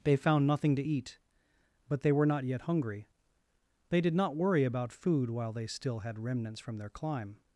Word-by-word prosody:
They 145 -2 +6
found 145 +1 +4
nothing 150 0 +3
to 140 - -1
eat, 140 -3 -4 0.7
but 145 -3 -1
they 150 0 +5
were 150 +1 +5
not 145 -3 +1
yet 130 -1 -3
hungry. 110 -11 -2 0.8
They 175 0 +4
did 175 -1 +2
not 190 -4 +2
worry 170 -3 +4
about 125 -2 -2
food 145 - 0
while 115 -1 -4
they 115 -1 -6
still 120 +1 -4
had 110 +1 -8
remnants 115 -2 -4
from 115 -1 -9
their 105 -1 -10
climb. 115 -6 -6
135 Hz, 200 wpm, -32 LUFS, 115-150 Hz, 0.8 s, They